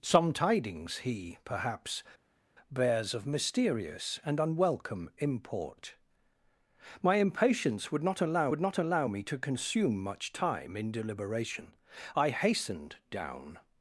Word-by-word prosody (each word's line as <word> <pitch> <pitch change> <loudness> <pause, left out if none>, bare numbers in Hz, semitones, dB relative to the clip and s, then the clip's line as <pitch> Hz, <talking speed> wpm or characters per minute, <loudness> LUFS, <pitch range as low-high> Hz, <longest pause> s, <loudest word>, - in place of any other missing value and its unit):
Some 170 -3 +6
tidings 100 - +1
he, 100 -9 -5
perhaps, - - -3 0.7
bears 120 -6 +2
of 120 - -5
mysterious 225 - 0
and 150 0 0
unwelcome 160 - +1
import. 140 -7 -4 1.1
My 185 +2 +6
impatience 205 - +3
would 150 0 0
not 190 +1 0
allow 165 -2 +3
would 155 - +1
not 195 +1 0
allow 165 -4 +3
me 100 -4 -2
to 145 - -3
consume 130 - +1
much 100 -1 -5
time 90 - -2
in 110 +1 -3
deliberation: 110 0 -4 0.4
I - - +4
hastened 75 - 0
down. - - -8
140 Hz, 120 wpm, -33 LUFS, 110-175 Hz, 1.1 s, Some